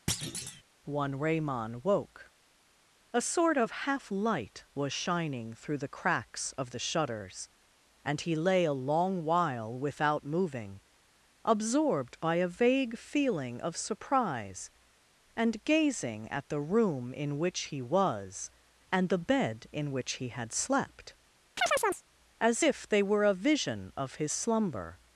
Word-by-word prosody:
One 145 -1 -3
Raymon 135 -7 -1
woke, 200 0 -1 0.8
a 240 - +3
sort 330 +1 +3
of 225 -4 +3
half 275 -5 -3
light 210 +3 -2
was 140 -1 -2
shining 145 -11 -2
through 145 +6 -5
the 140 -2 -8
cracks - - -1
of 130 -3 -4
the 120 - -8
shutters, 115 - -3 0.6
and 145 +2 -1
he 170 -2 -1
lay 180 +2 +4
a 150 - +2
long 165 +7 +1
while 155 -9 +1
without 150 +3 0
moving, 135 - -3 0.6
absorbed 225 - +2
by 165 0 +1
a 180 +1 +2
vague 240 +5 +3
feeling 160 - -1
of 170 +1 -4
surprise 195 - -1 0.7
and 230 -1 +1
gazing 225 - +2
at 140 - -5
the 150 -2 -2
room 150 - +1
in 145 +1 -4
which 175 +1 -1
he 145 -4 -6
was 125 - 0 0.4
and 185 -1 +3
the 195 - +3
bed 170 - 0
in 145 -2 -4
which 125 -2 -2
he 130 -1 -6
had 115 0 -8
slept, 275 - -1 1.3
as 230 +7 +5
if 275 -7 +3
they 205 -1 +5
were 210 +1 +3
a 205 -1 +6
vision 180 - +1
of 135 -1 -6
his 150 -1 -2
slumber. 175 - -1
160 Hz, 135 wpm, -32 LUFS, 130-215 Hz, 1.3 s, a